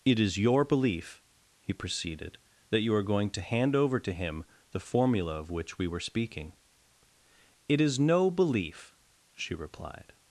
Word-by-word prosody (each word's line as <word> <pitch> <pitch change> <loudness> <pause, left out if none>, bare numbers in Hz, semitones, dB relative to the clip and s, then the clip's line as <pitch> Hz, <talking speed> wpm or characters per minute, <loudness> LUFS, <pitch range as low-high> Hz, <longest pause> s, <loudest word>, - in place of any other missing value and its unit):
"It 130 -4 +5
is 100 -3 +2
your 120 +7 +5
belief," 130 - 0 0.4
he - - -5
proceeded, 80 -3 -6 0.3
"that 110 0 +4
you 110 0 +1
are 105 - +2
going 100 0 0
to 100 - -5
hand 120 +9 +1
over 140 -2 +3
to 100 - -5
him 85 -2 -6 0.3
the - - -5
formula 115 -10 +1
of 75 +2 -11
which 85 -1 -7
we 95 - -2
were 85 0 -6
speaking." 90 -6 -5 1.2
"It 145 0 +4
is 145 -3 +3
no 175 +6 +5
belief," 125 - -1 0.4
she - - -6
replied. - - -13
110 Hz, 165 wpm, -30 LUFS, 85-130 Hz, 1.2 s, It